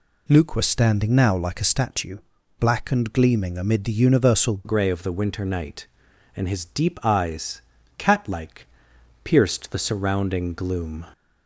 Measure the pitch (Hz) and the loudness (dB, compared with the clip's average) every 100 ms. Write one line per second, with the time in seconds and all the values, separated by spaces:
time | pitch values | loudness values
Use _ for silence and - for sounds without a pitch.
0 | _ _ - 147 160 110 - - 117 104 | _ _ 4 4 6 0 0 2 2 2
1 | 107 131 120 92 87 - 104 - 127 - | 2 4 4 2 -2 -2 0 0 -2 -6
2 | - 98 _ _ _ _ 117 120 - 127 | -10 -14 _ _ _ _ 0 0 -2 -2
3 | 113 - 127 113 92 87 98 110 107 107 | 0 2 2 2 -2 -4 0 0 0 2
4 | 127 131 123 107 - 98 - 107 98 87 | 4 6 4 4 0 -4 -2 0 0 -2
5 | 92 87 104 98 95 92 73 - - _ | -4 -4 -4 -4 -6 -4 -8 -14 -20 _
6 | _ _ _ - 92 95 - - 170 170 | _ _ _ -8 -6 -6 -8 -4 -4 -2
7 | 113 101 87 78 - - _ _ _ - | 0 0 -2 -6 -10 -12 _ _ _ -4
8 | - 202 - 85 78 - - _ _ _ | 0 0 -2 -10 -10 -20 -20 _ _ _
9 | _ _ - 156 98 - - 98 - 104 | _ _ 2 4 4 -2 -8 -8 -6 -4
10 | 98 98 98 92 90 85 92 90 80 78 | -2 -2 -2 -2 -4 -6 -4 -4 -6 -10
11 | 85 _ _ _ | -14 _ _ _